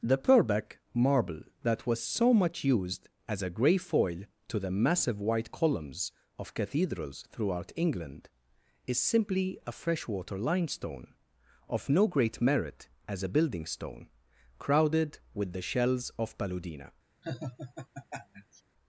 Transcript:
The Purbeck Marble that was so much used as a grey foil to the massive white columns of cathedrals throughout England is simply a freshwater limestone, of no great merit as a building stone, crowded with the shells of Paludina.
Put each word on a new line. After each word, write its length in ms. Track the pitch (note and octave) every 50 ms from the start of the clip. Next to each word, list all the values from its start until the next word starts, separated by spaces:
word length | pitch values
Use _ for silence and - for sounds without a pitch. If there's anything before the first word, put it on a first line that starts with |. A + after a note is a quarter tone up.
| -
The 140 | A2+ C3
Purbeck 600 | - - - C4 A#3+ C3 A2 G#2 A2 - _ - _ _ _ -
Marble 480 | A#2+ A#2+ C3+ C#3 C3 G2+ F#2 E2 D#2 - - _ _
that 240 | - A#2 A2+ - -
was 160 | A#2+ A#2 A#2
so 320 | - - - - A#3 B3 A#3+
much 300 | G#3 F#3 E3 - - -
used 460 | C3+ C3 G2+ F#2 F2+ F#2+ - _ - _ _ _
as 160 | - G#2+ F#2+ G2
a 80 | F#2
grey 260 | F2 G#2+ A#2+ D3+ F#3+
foil 460 | F3+ - - - C3+ G#2+ F2+ E2+ F2 G#2 - _ _ _
to 120 | - - G#2
the 120 | F#2+ F#2
massive 500 | F#2 G2 A2+ C#3+ F3 - - B2 G#2+ G#2
white 300 | G2+ G#2+ A2+ A2+ A2+ -
columns 600 | - - E3 D#3 C3+ F2 D#2 C#2+ C2 - - - _ _ _ _ _ -
of 160 | G#2 - _
cathedrals 720 | - G#2 - - D3+ F#3 D#3 G2 F2 D#2 C#2+ C#2 - - _
throughout 400 | - - A2 G2 F2+ F2+ F2+ - -
England 520 | D#3 E3+ F3 B2 F#2 D#2+ C#2+ C#2 - - - _ _ _ _ _ _ _ _ _ _ _
is 120 | - B2 -
simply 600 | - - - A3+ G#3 - F#3 F#3+ F#3 F#3 G3+ - _
a 40 | -
freshwater 680 | - - - E3 E3 D#3 - - G#2+ F#2+ E2+ - G2+ F#2+
limestone, 760 | G#2+ C#3+ E3+ F#3 F3 - - - - E2 C#2+ B1+ - - - _ _ _ _ _ _ _ _ _ _ -
of 180 | B2 A#2 -
no 200 | - C#3 F3 G#3
great 340 | F3+ - C#3+ A#2+ A2+ - -
merit 460 | A#2+ B2+ D3 A#2+ E2 D2 - _ - _ - _ _
as 140 | - G#2 F#2
a 80 | F#2+ F#2
building 380 | G2+ D3 E3 C#3+ G#2 E2+ D#2+
stone, 420 | - - - E2 C#2+ A#1+ A1+ - - _ _ _ _ _ _ - - -
crowded 600 | - - - C#3 D3+ D#3+ D3+ D3+ D#3+ D#3+ D3 - - _ - -
with 180 | G#2 G2+ F#2 F2
the 80 | F#2
shells 480 | F2+ - - B2+ B2 B2+ C3 B2 B2 - -
of 180 | - A2 - -
Paludina. 580 | - A2 F#2+ F#2 F2+ E2+ F2 D#2 C#2+ C#2 - _ _ _ _ _ _ _ E4 - - - C3 - - - - _ - - _ _ - - _ - - - _ _ G2+ G2+ _ _ - _ _ _ _ _